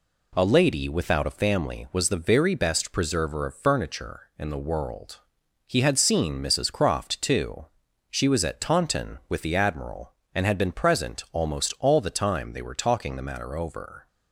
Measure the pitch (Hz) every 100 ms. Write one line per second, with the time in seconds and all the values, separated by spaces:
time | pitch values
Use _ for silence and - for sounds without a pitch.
0 | _ _ _ - 95 147 175 73 69 80
1 | - 80 78 - 104 98 69 58 58 90
2 | 90 90 82 120 180 185 82 82 - -
3 | 80 85 78 76 69 - 139 139 85 -
4 | 60 - - - 76 73 71 80 65 55
5 | - - _ _ _ _ _ 123 143 135
6 | - 208 87 - - - - - 143 67
7 | - - - 123 62 - - _ _ _
8 | _ - 135 131 82 - - 170 165 -
9 | 55 - _ 85 80 87 101 78 60 50
10 | - _ _ 92 95 95 92 - 170 165
11 | 64 - - 82 80 71 - - 135 151
12 | 92 - 101 85 58 60 60 65 117 120
13 | 73 65 67 64 60 76 82 - - -
14 | _ _ _